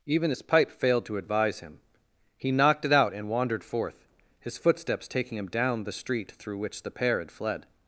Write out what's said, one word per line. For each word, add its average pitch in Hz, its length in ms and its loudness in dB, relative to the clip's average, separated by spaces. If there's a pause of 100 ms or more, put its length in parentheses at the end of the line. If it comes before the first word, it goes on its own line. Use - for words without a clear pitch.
Even 156 260 0
his 131 120 -4
pipe - 300 4
failed 123 340 2
to 107 120 -4
advise 104 420 0
him. 76 200 -16 (580)
He 131 140 -2
knocked 143 340 4
it 143 80 4
out 120 200 6
and 104 160 -8
wandered 113 340 0
forth, - 420 -4 (340)
his - 180 -10
footsteps - 500 0
taking 120 300 -4
him 101 100 -6
down 117 360 -2
the! 101 80 -6
street 117 400 -6
through - 260 -10
which 101 260 -6
the 98 80 -8
pair 120 280 0
had 85 120 -8
fled. 104 340 -6 (220)